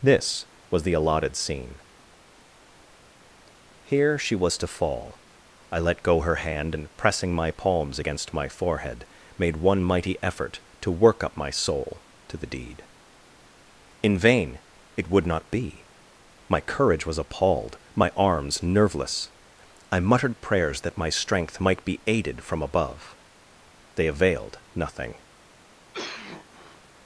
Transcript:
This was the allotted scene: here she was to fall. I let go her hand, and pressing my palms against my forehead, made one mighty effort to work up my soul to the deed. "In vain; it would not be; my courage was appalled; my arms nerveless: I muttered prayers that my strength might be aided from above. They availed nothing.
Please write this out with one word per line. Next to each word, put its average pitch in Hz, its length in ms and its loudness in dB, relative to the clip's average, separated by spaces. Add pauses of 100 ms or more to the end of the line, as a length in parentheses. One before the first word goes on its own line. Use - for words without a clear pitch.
This - 440 4 (240)
was 87 100 2
the 85 120 0
allotted 78 420 2
scene: 67 400 -8 (2000)
here 143 340 2
she - 160 -2
was 90 240 2
to - 100 -4
fall. 67 520 -4 (520)
I 90 60 -2
let 82 240 0
go 85 200 4
her 80 140 0
hand, 78 380 -4
and 76 240 -10
pressing 92 380 0
my 82 160 0
palms 80 480 -2
against 78 360 -6
my 73 140 -4
forehead, 73 580 -4 (320)
made 85 200 0
one 92 260 4
mighty 90 400 0
effort - 380 -6 (200)
to 98 100 -2
work 107 300 6
up - 140 -4
my 71 140 -4
soul - 520 -4 (280)
to - 80 -10
the - 100 -8
deed. - 380 -12 (1160)
"In 104 160 4
vain; 90 420 4 (360)
it 87 140 -4
would 90 180 4
not 80 240 -2
be; - 340 -6 (600)
my 90 140 2
courage 98 440 2
was 80 120 -4
appalled; 80 600 0 (160)
my 90 220 4
arms 80 480 2
nerveless: 90 680 0 (600)
I 92 80 2
muttered 120 400 2
prayers 82 420 0
that - 160 -6
my 80 120 -2
strength - 500 -2
might 92 240 2
be - 240 -4
aided 92 340 -2
from - 220 -4
above. - 540 -4 (760)
They 82 120 2
availed 73 520 0 (140)
nothing. 82 440 -8 (1900)